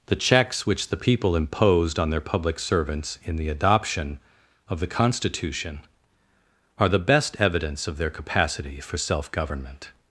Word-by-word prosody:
The - - +2
checks 125 0 +4
which - - -1
the - - -2
people 105 -8 +2
imposed 85 +1 +2
on 80 - +1
their 80 0 -1
public 80 +1 -3
servants 75 -1 -2
in 80 - -5
the 80 -1 -4
adoption 80 -3 +1 0.5
of - - -5
the 90 - -3
Constitution 115 -9 -2 1.0
are 95 - +4
the 100 +2 +3
best 145 +11 +3
evidence 80 -7 0
of 80 - -6
their 80 -1 -2
capacity 70 -2 -2
for - - -8
self - - -2
government. 65 -1 -7
80 Hz, 155 wpm, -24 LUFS, 75-100 Hz, 1.0 s, checks